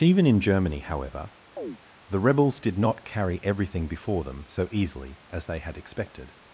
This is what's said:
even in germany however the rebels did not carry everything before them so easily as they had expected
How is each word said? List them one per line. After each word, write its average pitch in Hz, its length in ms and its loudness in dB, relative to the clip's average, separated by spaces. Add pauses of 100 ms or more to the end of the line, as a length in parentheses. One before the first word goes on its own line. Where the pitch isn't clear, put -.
even 180 220 6
in 117 140 8
germany 92 400 2
however 69 500 -8 (800)
the 98 100 0
rebels 139 400 4
did 98 180 -2
not 110 280 0
carry 92 400 -2
everything 95 420 -2
before 82 380 -4
them 67 240 -12
so 90 240 -2
easily 73 480 -4 (100)
as 85 160 -8
they 82 140 -6
had 80 180 -10
expected - 560 -12 (200)